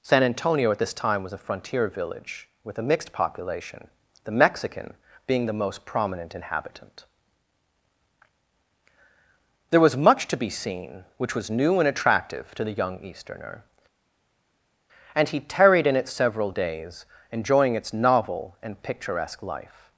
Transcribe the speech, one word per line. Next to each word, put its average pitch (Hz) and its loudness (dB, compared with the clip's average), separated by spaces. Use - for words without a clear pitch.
San 131 6
Antonio 127 2
at 104 0
this 113 -2
time 104 -2
was 92 -10
a 98 -10
frontier 110 -4
village, - -8
with 107 -10
a 113 -6
mixed 147 -2
population, 87 -6
the - -8
Mexican - 2
being 127 0
the 107 -4
most 98 -4
prominent 95 -4
inhabitant. - -10
There 165 6
was 156 6
much 196 4
to - -2
be 117 -4
seen 90 -10
which 123 -4
was 110 -6
new 147 2
and 156 4
attractive - 0
to 123 -6
the 107 -6
young 92 -4
Easterner, - -16
and 151 2
he 147 -6
tarried 185 6
in 135 4
it 127 0
several 107 0
days, 87 -6
enjoying 123 2
its - -6
novel 107 0
and 107 -12
picturesque 87 -6
life. - -10